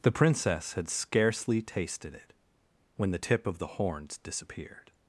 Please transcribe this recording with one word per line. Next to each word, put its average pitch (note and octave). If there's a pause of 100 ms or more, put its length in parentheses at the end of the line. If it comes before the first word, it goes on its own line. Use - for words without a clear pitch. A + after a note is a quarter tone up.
The A#2
Princess G#2
had E2
scarcely A2+
tasted -
it, - (640)
when G2
the F2
tip -
of F2+
the F2
horns D2+
disappeared. - (160)